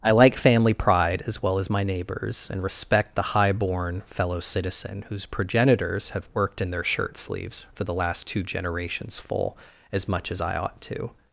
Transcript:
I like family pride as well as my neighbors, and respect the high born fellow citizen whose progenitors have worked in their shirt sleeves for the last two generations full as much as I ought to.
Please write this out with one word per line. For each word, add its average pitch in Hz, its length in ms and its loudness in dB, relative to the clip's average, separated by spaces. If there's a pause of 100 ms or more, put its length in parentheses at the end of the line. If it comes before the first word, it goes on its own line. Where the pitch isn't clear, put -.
I 113 80 4
like 127 240 8
family 117 380 6
pride 90 540 2
as - 160 -4
well 95 160 2
as 95 100 -4
my 101 140 0
neighbors, 95 680 -4
and 95 120 -4
respect - 520 0
the 101 60 0
high 101 300 2
born 92 560 -2
fellow 87 320 -2
citizen 95 720 -2
whose 101 180 -8
progenitors 101 840 2
have - 220 -8
worked 101 260 -2
in 90 100 -2
their 87 140 -4
shirt - 320 -2
sleeves - 580 -4
for 98 120 -4
the 87 80 -4
last 87 340 -2
two 101 140 -2
generations 87 800 -6
full - 380 -4 (320)
as 98 160 -2
much 92 240 -4
as 87 120 -4
I 85 160 -2
ought - 240 -6
to. - 300 -8 (200)